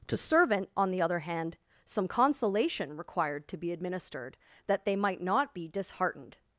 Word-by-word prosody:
To - - 0
servant, 315 - +4
on 195 -1 +2
the 185 -1 -1
other 175 +1 +2
hand, 165 0 -5 0.3
some 205 -4 +1
consolation 235 - +2
required 145 -3 -3
to - - -9
be 170 +1 -4
administered, 175 -7 -6 0.3
that 200 0 0
they 200 -1 +2
might 200 -3 0
not 270 +10 +2
be 170 -3 -8
disheartened. 185 0 -4
185 Hz, 165 wpm, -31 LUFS, 170-205 Hz, 0.3 s, servant